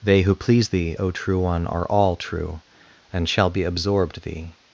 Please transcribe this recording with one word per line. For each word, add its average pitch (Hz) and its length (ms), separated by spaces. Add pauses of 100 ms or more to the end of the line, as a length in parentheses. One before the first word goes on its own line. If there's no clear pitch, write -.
They 98 220
who 98 120
please 120 340
Thee, 85 280
O 92 140
True 92 280
One, 87 260
are 87 220
all 101 280
true, 80 460 (500)
and 85 160
shall 92 220
be 90 140
absorbed 90 580
Thee. 82 340 (180)